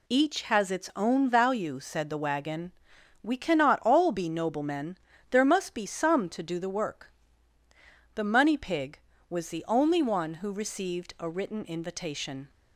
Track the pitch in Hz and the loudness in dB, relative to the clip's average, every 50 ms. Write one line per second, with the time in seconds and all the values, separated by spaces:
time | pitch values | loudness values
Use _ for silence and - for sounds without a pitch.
0 | _ _ 240 269 311 294 - - - - 233 208 202 180 190 185 - - _ - | _ _ 2 2 2 2 0 -8 -2 2 2 2 2 2 -4 -6 -6 -10 _ -2
1 | 202 233 254 269 277 254 240 233 240 254 269 233 180 156 131 - - - - 165 | 2 2 4 2 2 4 4 4 4 4 2 0 -2 -4 -6 -8 -10 -6 -4 -4
2 | 156 147 156 151 151 147 143 143 143 156 156 160 170 175 - _ _ _ - - | -4 -2 -4 -2 -2 0 -2 -2 -2 -6 -8 -8 -8 -10 -14 _ _ _ -20 -20
3 | - _ _ _ - 202 254 254 - - 330 311 302 262 226 - - 214 262 330 | -20 _ _ _ -6 -6 -4 -4 0 2 4 4 6 4 4 4 4 6 6 6
4 | 359 339 220 196 180 165 160 165 165 165 160 151 147 147 143 143 143 165 185 _ | 6 4 0 0 -4 -2 -2 -2 -2 -2 -2 -2 -4 -4 -4 -6 -6 -8 -10 _
5 | _ _ - _ _ _ - 254 269 277 330 381 370 - _ 240 202 - - - | _ _ -20 _ _ _ 4 4 6 6 4 2 2 -4 _ -10 -10 -8 -6 0
6 | - 311 330 285 190 165 - - 170 156 175 175 175 190 190 208 214 120 - _ | 2 4 4 2 2 -2 -6 -10 -8 -6 -6 -4 -4 -4 -2 -2 -4 -4 -6 _
7 | - - _ _ _ _ _ _ _ _ _ _ _ _ _ _ - - - _ | -20 -20 _ _ _ _ _ _ _ _ _ _ _ _ _ _ -20 -20 -20 _
8 | _ _ _ 220 214 208 220 254 294 320 302 285 - - 185 147 135 139 156 _ | _ _ _ -6 -4 2 4 4 6 6 4 0 -2 -4 -4 -4 -4 -8 -12 _
9 | _ _ _ _ _ _ 175 175 165 - - 160 - - 220 247 294 311 339 349 | _ _ _ _ _ _ -6 -6 -6 -6 -8 -10 -4 0 2 4 4 4 4 2
10 | 302 233 214 180 160 156 165 160 196 208 196 196 214 - - - 190 180 175 175 | 2 2 0 0 -2 -4 -6 -6 -8 -6 -6 -6 -6 -8 -6 -6 -6 -4 -4 -6
11 | 180 - - - 170 165 165 185 202 - 220 214 - - 165 165 165 175 - - | -8 -10 -12 -8 -8 -6 -4 -6 -6 -6 -6 -10 -8 -6 -8 -6 -6 -8 -10 -8
12 | 185 160 143 - - - 139 135 139 - _ _ _ _ _ | -8 -8 -6 -6 -8 -8 -8 -10 -12 -14 _ _ _ _ _